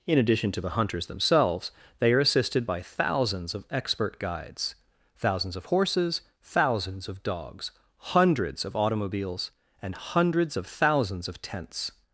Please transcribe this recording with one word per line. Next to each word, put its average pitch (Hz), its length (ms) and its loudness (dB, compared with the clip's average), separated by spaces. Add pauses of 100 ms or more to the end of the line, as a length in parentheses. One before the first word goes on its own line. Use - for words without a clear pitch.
In 160 100 4
addition 113 360 4
to - 80 -4
the 90 100 -4
hunters 98 360 -2
themselves, 95 640 2 (280)
they 117 120 6
are 123 80 6
assisted 131 460 2
by 90 180 -4
thousands 98 720 -2
of 101 160 -8
expert - 480 -4
guides, 82 560 -6 (420)
thousands 95 400 -2
of - 100 -10
horses, 180 560 0 (200)
thousands 101 680 0
of 98 140 -12
dogs, 85 500 -8 (260)
hundreds 131 680 2
of 117 120 -8
automobiles 101 760 -2 (300)
and 95 120 -6
hundreds 170 640 0
of 95 100 -2
thousands 117 600 0
of - 140 -12
tents. - 500 -10 (220)